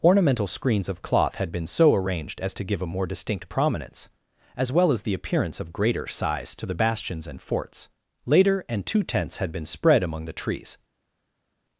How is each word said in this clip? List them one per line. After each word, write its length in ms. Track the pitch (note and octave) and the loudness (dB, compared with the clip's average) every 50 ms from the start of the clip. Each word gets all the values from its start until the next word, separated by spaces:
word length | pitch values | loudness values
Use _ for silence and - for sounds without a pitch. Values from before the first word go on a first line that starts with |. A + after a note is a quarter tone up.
| - | 6
Ornamental 440 | E3+ G3 G3+ F3+ D3 B2+ A2+ G#2 | 6 6 6 4 4 4 2 0
screens 420 | F#2+ - - - C3 A2+ G2+ F#2+ - | -2 -2 -2 0 2 2 2 0 -2
of 140 | F2+ - - | -4 -6 -4
cloth 320 | - C3 G#2 D#2+ C#2+ - | 0 2 2 2 2 0
had 160 | - G2 E2+ | -2 -4 -2
been 160 | E2+ F2 E2 | -2 -4 -4
so 260 | D#2+ - - E3 D#3 A#2+ | -2 2 6 6 6 6
arranged 480 | G2 F#2+ F#2+ F#2 E2 D2+ - - - | 4 2 0 -2 -2 -4 -6 -6 -6
as 140 | F2+ G2 - | -4 -4 -4
to 80 | - G2+ | -4 -2
give 180 | F2+ G2+ E2 | -2 -2 -2
a 60 | E2+ | -2
more 180 | E2 F2 F#2+ F#2+ | -4 -2 -4 -2
distinct 440 | E2+ F2 - - - G#2+ F#2 - - | -2 -2 -4 -2 -2 -4 -4 -6 -6
prominence, 600 | - C3 C#3+ D#3 A#2 E2 C2 - - - - - _ _ _ _ _ _ _ _ _ | -2 0 0 0 0 -2 -6 -8 -8 -10 -10 -10 _ _ _ _ _ _ _ _ _
as 140 | B2 C3 A#2 | -4 -2 0
well 200 | C3 E3 F#3 E3 | 2 2 4 4
as 120 | C3 G#2 - | 2 0 0
the 100 | A2 F#2+ | -2 -4
appearance 460 | F2+ - - F3 D#3+ G2+ E2 D#2 - | -2 -2 -2 0 0 0 0 -2 -6
of 120 | F#2 E2 | -6 -6
greater 360 | D#2+ - G2+ A#2 G2+ D#2+ C2+ | -2 0 0 2 2 0 -4
size 480 | - - - - D#2+ D2+ C#2+ B1+ - - | -4 -2 -2 0 0 -2 -2 -4 -6 -6
to 100 | - - | -6 -6
the 80 | F#2+ F2+ | -6 -2
bastions 540 | E2+ A2 A2+ A2+ - - - F2+ D#2+ D#2 | 0 0 0 0 -2 -4 -4 -6 -6 -6
and 120 | E2 C2+ C#2 | -8 -8 -12
forts; 480 | - - - F2+ - - - - - - _ _ _ _ _ _ _ | -6 -4 -4 -4 -4 -4 -6 -6 -6 -8 _ _ _ _ _ _ _
later 400 | A#2+ C#3+ F3 F#3 G3 G3 F#3+ - | 4 4 6 6 4 2 -2 -4
and 160 | - A#2+ G#2 F#2 | -4 -4 -2 -2
two 200 | - - G#2+ - | 0 0 0 0
tents 340 | - - G#2+ E2+ D#2 - | 2 0 -2 0 -2 -2
had 140 | - F#2+ E2+ | -4 -4 -4
been 140 | E2 F2 D#2+ | -4 -4 -4
spread 340 | - - - - E3 D3 A#2 | -4 -4 0 4 4 4 4
among 240 | F#2 E2 D#2 D#2+ D#2+ | 2 0 -4 -6 -6
the 80 | E2 D#2 | -8 -8
trees. 460 | - - A#2 F2+ C2 A1 - - _ _ _ _ _ _ _ _ _ _ _ _ _ _ _ _ _ _ _ _ | -6 -4 -4 -4 -4 -4 -8 -8 _ _ _ _ _ _ _ _ _ _ _ _ _ _ _ _ _ _ _ _